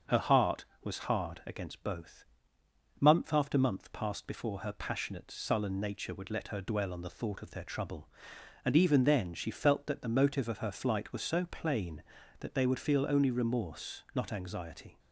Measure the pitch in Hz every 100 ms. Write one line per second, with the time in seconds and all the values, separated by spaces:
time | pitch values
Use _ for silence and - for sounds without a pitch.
0 | - 120 - 135 98 - - _ 107 -
1 | - 110 85 82 - - 87 - 107 87
2 | 82 - - _ _ _ _ _ _ -
3 | 143 165 - 156 139 139 131 95 - -
4 | 107 101 - 104 117 98 107 - - 113
5 | - 92 - - - 113 104 95 104 98
6 | - 90 92 107 - 101 92 104 95 87
7 | 87 - 113 98 - 92 87 - 95 80
8 | - - - - - - 127 139 180 143
9 | 127 143 90 85 - - 143 143 - 143
10 | 113 120 139 139 113 110 110 - 127 107
11 | - 110 - 170 175 - 160 123 87 80
12 | - - - - - 135 131 127 - 143
13 | 135 143 135 120 117 123 90 78 - -
14 | - 131 104 104 92 95 85 - - -
15 | _